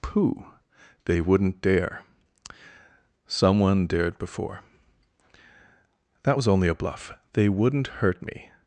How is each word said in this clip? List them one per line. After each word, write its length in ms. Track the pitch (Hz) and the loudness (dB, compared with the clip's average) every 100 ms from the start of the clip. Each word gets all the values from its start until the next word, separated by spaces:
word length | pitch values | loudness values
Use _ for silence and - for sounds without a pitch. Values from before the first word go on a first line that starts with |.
"Pooh! 440 | - 214 170 - - _ _ _ - _ | -2 0 0 -2 -12 _ _ _ -20 _
They 160 | - 85 | -2 -2
wouldn't 420 | 82 95 95 92 | 2 2 2 0
dare." 420 | 95 92 87 - - _ _ _ - - - - _ _ _ _ _ | 0 0 0 -8 -18 _ _ _ -20 -20 -20 -20 _ _ _ _ _
"Someone 600 | - 98 101 98 98 87 | 0 2 4 2 2 0
dared 320 | 85 85 - | -2 -2 -6
before." 420 | - - - 95 _ _ _ _ _ _ _ _ - - _ _ _ _ _ _ | -12 -8 -10 -12 _ _ _ _ _ _ _ _ -20 -20 _ _ _ _ _ _
"That 160 | - 135 | -2 0
was 120 | 113 | 2
only 200 | 98 87 | 4 2
a 60 | |
bluff. 380 | 82 - - - - _ | 0 -6 -8 -18 -20 _
They 140 | - 104 | 0 2
wouldn't 400 | 95 120 139 127 | 2 0 0 -6
hurt 360 | - 101 - | -2 -2 -2
me. 300 | - - - _ | -10 -14 -20 _